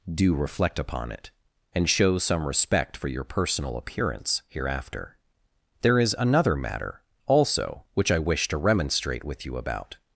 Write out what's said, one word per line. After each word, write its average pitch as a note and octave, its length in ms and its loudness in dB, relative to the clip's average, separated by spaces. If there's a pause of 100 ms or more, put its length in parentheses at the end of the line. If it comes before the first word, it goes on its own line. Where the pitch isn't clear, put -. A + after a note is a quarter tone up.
(100)
Do F2 220 4
reflect D2 460 0
upon A#1+ 320 -6
it, - 180 -14 (460)
and F2 140 2
show F#2+ 280 4
some E2 300 0
respect - 500 0
for - 100 -6
your C2 160 -4
personal C#2+ 540 -2
appearance - 680 -4
hereafter. C2 720 -6 (680)
There B2 160 6
is A2+ 180 2
another B2 380 2
matter, G#1 460 -6 (260)
also, - 560 2 (100)
which G2 180 2
I E2+ 80 4
wish D#2 300 0
to D#2 80 -2
remonstrate D2 680 0
with C#2+ 220 -10
you B1+ 120 -8
about. A1+ 400 -8 (180)